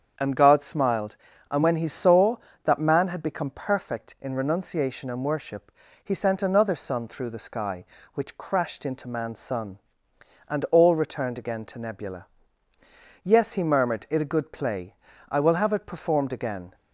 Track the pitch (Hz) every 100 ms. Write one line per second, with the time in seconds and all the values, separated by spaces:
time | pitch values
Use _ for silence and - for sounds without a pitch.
0 | _ _ 139 135 139 147 - 156 131 117
1 | 107 - - - _ 143 165 165 160 -
2 | 185 180 202 240 - _ - 143 156 160
3 | 180 175 156 - 143 - - 202 - 117
4 | - - 135 131 135 175 180 170 135 -
5 | 131 123 139 151 - 104 _ _ - _
6 | - 196 190 190 190 196 208 165 - 123
7 | 113 - 123 110 - 120 104 90 - -
8 | - - 135 - - 190 175 - 139 131
9 | 123 120 117 113 - 120 104 98 _ _
10 | _ _ - _ _ 147 135 170 170 160
11 | 151 - 127 120 117 113 107 120 113 98
12 | 101 90 - _ _ _ _ _ _ -
13 | - - 180 226 214 - 165 143 123 110
14 | - 156 147 160 151 - 131 98 90 _
15 | - - - 143 151 165 208 202 - 180
16 | - 151 135 123 117 98 90 _ _